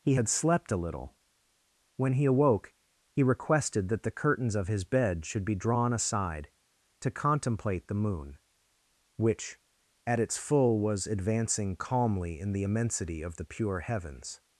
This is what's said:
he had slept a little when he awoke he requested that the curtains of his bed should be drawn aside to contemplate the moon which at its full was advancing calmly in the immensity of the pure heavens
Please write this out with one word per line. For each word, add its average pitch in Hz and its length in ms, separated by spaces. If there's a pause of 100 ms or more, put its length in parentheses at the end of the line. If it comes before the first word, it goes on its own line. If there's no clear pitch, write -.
he 139 120
had 123 160
slept - 420
a 101 60
little 76 380 (800)
when 131 160
he 139 120
awoke 131 480 (400)
he 139 100
requested 127 680
that 107 140
the 113 80
curtains 127 440
of 98 120
his 98 180
bed 98 400
should 101 200
be 107 100
drawn 120 380
aside 92 560 (520)
to 135 100
contemplate 120 760
the 101 80
moon 82 440 (800)
which - 420 (480)
at 120 120
its 110 180
full 123 420
was 104 280
advancing 107 680
calmly 98 600
in 101 140
the 98 100
immensity 98 600
of 82 160
the 85 80
pure 98 340
heavens 82 640 (180)